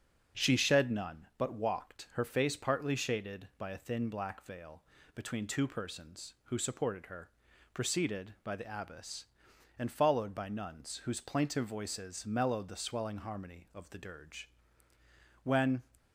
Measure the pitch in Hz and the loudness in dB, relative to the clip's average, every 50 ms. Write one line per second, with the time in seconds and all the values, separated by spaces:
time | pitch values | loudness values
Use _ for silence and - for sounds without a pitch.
0 | _ _ _ _ _ _ _ - - - 131 120 - - 143 139 135 120 113 104 | _ _ _ _ _ _ _ 0 6 6 6 6 8 8 8 8 8 6 2 0
1 | 95 85 80 78 80 - _ _ 127 127 123 107 110 110 95 - - _ - - | 0 -2 -6 -8 -14 -20 _ _ -2 -2 0 0 2 2 2 0 -4 _ -16 -18
2 | - - - - 120 - - 127 135 147 139 - - 135 139 - 147 143 139 131 | -18 -6 -2 -2 -2 2 2 2 2 2 0 -2 0 0 0 2 2 0 0 0
3 | - - 120 107 98 101 98 95 - - _ _ 104 95 95 95 - - 120 117 | 2 0 0 0 0 -6 -8 -10 -12 -16 _ _ -6 -6 -6 -8 -4 -2 0 0
4 | 117 113 104 101 98 95 95 - - - 95 87 85 78 78 78 _ _ - - | 0 0 0 -2 -4 -4 -6 -10 -12 -12 -12 -12 -12 -14 -14 -16 _ _ -20 -20
5 | - - _ 117 107 - 123 113 104 101 - - 139 131 - 117 98 90 - - | -20 -14 _ -10 -6 -4 -2 -2 -2 0 2 0 0 2 0 -4 -6 -4 -8 -12
6 | 82 78 90 - - - - _ _ - 127 120 - - 123 - 151 120 101 92 | -12 -14 -14 -14 -14 -14 -16 _ _ -4 -2 0 0 -2 0 0 0 0 0 -2
7 | - - 95 87 82 - _ _ _ - - - - _ _ - 123 - - 175 | -8 -10 -12 -12 -12 -14 _ _ _ -20 -20 -20 -20 _ _ -2 0 0 2 2
8 | 180 123 104 95 95 104 107 _ _ 110 101 98 - 107 107 104 98 - 85 80 | 2 2 0 -2 -4 -8 -14 _ _ -6 -4 -4 -4 -6 -6 -6 -6 -8 -10 -14
9 | - - - - - _ _ _ - - - - - - _ - 123 117 - - | -12 -12 -12 -12 -12 _ _ _ -20 -20 -20 -20 -20 -20 _ -4 -4 -4 4 6
10 | 151 156 143 120 107 101 95 110 98 98 104 110 104 87 80 80 - - - - | 6 8 8 6 2 0 -2 -4 -4 -2 -4 -4 -4 -6 -8 -12 -12 -10 -10 -6
11 | - 123 113 - - - - 143 147 143 - 143 123 104 110 107 104 95 - - | -4 -4 -4 -4 -4 0 2 2 2 4 2 -2 -2 0 -4 -4 -4 -4 -6 -8
12 | 95 92 90 - - 104 107 120 127 131 117 107 98 90 98 - - - - 117 | -8 -10 -10 -8 -4 0 2 4 4 4 4 0 -2 -6 -8 -6 -6 -4 -2 -2
13 | 110 107 104 101 95 107 107 101 95 87 87 85 87 - - 101 87 - - 95 | -2 -2 -4 -6 -6 -6 -6 -6 -6 -8 -12 -16 -18 -16 -14 -16 -14 -12 -12 -12
14 | - 95 82 73 73 78 - - - - _ _ _ _ _ _ - _ _ _ | -10 -10 -12 -12 -14 -14 -12 -14 -14 -14 _ _ _ _ _ _ -20 _ _ _
15 | _ - - - - - _ - _ 127 135 131 131 131 131 127 - _ _ _ | _ -20 -20 -20 -20 -20 _ -8 _ 4 6 6 6 6 4 2 -2 _ _ _
16 | _ _ | _ _